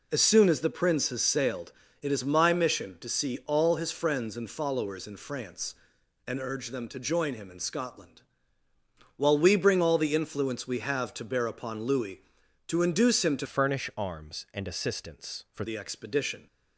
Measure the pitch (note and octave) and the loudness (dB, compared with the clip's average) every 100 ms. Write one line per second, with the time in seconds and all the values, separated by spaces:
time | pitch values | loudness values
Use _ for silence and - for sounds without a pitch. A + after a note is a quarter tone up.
0 | _ D3 - A3 G3 C3+ D3 - F3+ D#3 | _ 4 6 8 8 6 0 0 2 2
1 | - A#2+ - D3+ C3 F#2 E2+ _ _ _ | 0 0 0 2 0 -2 -10 _ _ _
2 | C#3+ C#3 C3 D3+ E3+ F3 E3 - G#2+ F2+ | -2 -2 2 4 6 4 2 0 -6 -10
3 | A#2+ - C#3+ B2 - D3 E3 D#3+ E3 - | -6 -4 -2 -6 0 2 2 2 -2 -2
4 | D#3+ C#3 A2+ A2 A2+ - C#3+ C3 G#2 F#2+ | -2 -2 -4 -6 -8 -4 -2 -2 -4 -6
5 | G#2+ G2 - C#3+ G2 - - - _ _ | -10 -14 -8 -8 -8 -8 -10 -10 _ _
6 | _ _ - C3 C3 C3+ B2 B2 A#2 C3 | _ _ -6 -4 -4 -6 -6 -8 -8 -8
7 | B2 E3+ D#3 A2+ G2 F2+ - D3 B2+ A2 | -2 0 0 -4 -10 -8 -6 -4 -8 -10
8 | F2 - _ _ _ _ _ _ _ _ | -20 -20 _ _ _ _ _ _ _ _
9 | - - C#3+ D3 F3 G3+ G3 F#3+ E3+ E3 | -20 0 4 6 6 6 4 4 4 4
10 | D#3 D#3 D#3 C#3+ C3+ A#2+ - B2 B2 C#3 | 2 0 -2 -2 -2 -4 -4 -4 -2 -4
11 | A#2+ - A2 B2+ A#2 G#2 A#2+ A2 A#2 C#3 | -4 -8 -4 -2 -2 -4 -8 -6 0 0
12 | G#2 F2+ _ _ _ _ - E3 F3 D#3+ | 0 -8 _ _ _ _ -4 0 2 4
13 | A#3+ - E3+ C3+ C3+ - C3+ C3+ - - | 4 4 2 0 -2 0 0 0 -6 -6
14 | G2 D#2+ D#2 - - G2+ F#2 - C3 - | -6 -6 -12 -14 -10 -8 -6 -4 -4 -4
15 | - D#2 - - - - G#2+ G#2+ G2 - | -10 -14 -12 -12 -14 -10 -8 -6 -8 -10
16 | G#2+ C#3 C3 - - _ _ | -2 -2 -2 -8 -16 _ _